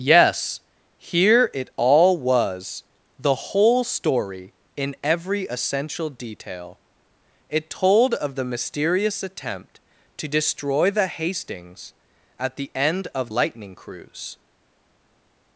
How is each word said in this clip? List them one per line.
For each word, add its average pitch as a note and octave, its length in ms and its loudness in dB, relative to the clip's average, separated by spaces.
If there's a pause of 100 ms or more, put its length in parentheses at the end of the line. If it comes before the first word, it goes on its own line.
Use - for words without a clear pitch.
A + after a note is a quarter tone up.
Yes; C#3 600 6 (360)
here G#3+ 560 4
it C3 220 -6
all D#3 420 4
was A#2 680 0 (340)
the C3+ 160 2
whole A3+ 480 2
story G2+ 720 -2 (200)
in C#3 280 -4
every F3 400 -2
essential D3 680 -4
detail. G2 720 -12 (680)
It D3+ 200 -4
told A3 460 4
of C#3+ 180 -4
the B2+ 180 -4
mysterious E3+ 720 -2
attempt A#2+ 580 -10 (380)
to D#3 100 -8
destroy D3 640 0
the G3+ 160 0
"Hastings" G#2 880 -8 (460)
at B2+ 160 -4
the C#3 180 -8
end D#3+ 400 -2
of B2+ 160 -4
lightning A2 440 -2
cruise. - 640 -14 (1200)